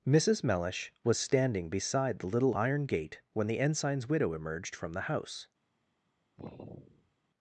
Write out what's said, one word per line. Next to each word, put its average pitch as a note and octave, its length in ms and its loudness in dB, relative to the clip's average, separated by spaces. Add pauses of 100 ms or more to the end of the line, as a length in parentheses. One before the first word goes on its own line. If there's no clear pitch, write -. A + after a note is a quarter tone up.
Missus D#3+ 400 4
Mellish F2+ 480 0 (120)
was A#2 160 4
standing A#2 500 2
beside A2+ 520 -2
the F#2 80 -4
little A#2+ 260 2
iron C3 320 0
gate E2 360 -4 (120)
when G#2+ 140 0
the A2+ 120 -2
ensign's C#3 480 0
widow C3 280 2
emerged D#2+ 420 -6
from E2 160 -6
the F2+ 160 -6
house. - 400 -6 (1900)